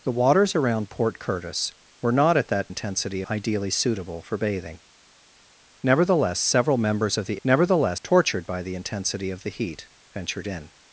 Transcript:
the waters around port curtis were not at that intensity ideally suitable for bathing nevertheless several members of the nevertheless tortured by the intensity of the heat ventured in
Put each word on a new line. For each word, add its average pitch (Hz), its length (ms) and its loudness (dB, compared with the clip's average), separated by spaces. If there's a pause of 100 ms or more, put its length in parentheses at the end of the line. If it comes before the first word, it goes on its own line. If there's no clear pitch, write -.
the 135 80 -2
waters 143 440 4
around 117 340 2
port 113 300 -2
curtis 87 520 -4 (300)
were 120 100 2
not 147 240 4
at 139 120 2
that 101 240 0
intensity 95 600 -6
ideally 104 420 -2
suitable 90 500 -2
for - 160 -6
bathing 95 420 -4 (1000)
nevertheless 135 580 4
several 131 380 2
members 107 400 0
of 98 80 -4
the - 160 -6
nevertheless 139 580 2
tortured 165 460 2
by 90 160 -4
the 92 140 -6
intensity 95 540 -6
of 92 120 -10
the 107 60 -6
heat 90 400 -6 (240)
ventured 92 340 -8
in 85 240 -8 (220)